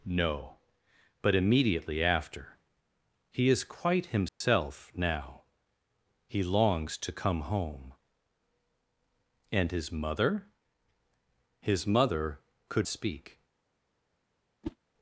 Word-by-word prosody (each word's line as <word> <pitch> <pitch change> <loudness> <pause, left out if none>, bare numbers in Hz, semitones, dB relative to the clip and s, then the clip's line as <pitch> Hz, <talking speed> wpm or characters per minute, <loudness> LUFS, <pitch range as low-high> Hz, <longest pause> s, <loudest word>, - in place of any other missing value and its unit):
"No; 85 -6 -1 0.6
but 100 -2 +4
immediately 95 - +3
after. 85 -2 0 0.7
He 125 +1 +3
is 130 - +5
quite 175 0 0
himself 100 - 0
now. 85 -6 -3 0.8
He 100 - -1
longs 95 -4 +2
to - - -4
come 90 -5 -1
home." 75 -7 -5 1.6
"And 90 -2 +2
his 85 -3 -4
mother?" 80 - 0 1.1
His 95 -6 0
mother 80 - +2 0.3
could - - 0
speak. - - -6
90 Hz, 85 wpm, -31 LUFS, 80-105 Hz, 1.6 s, is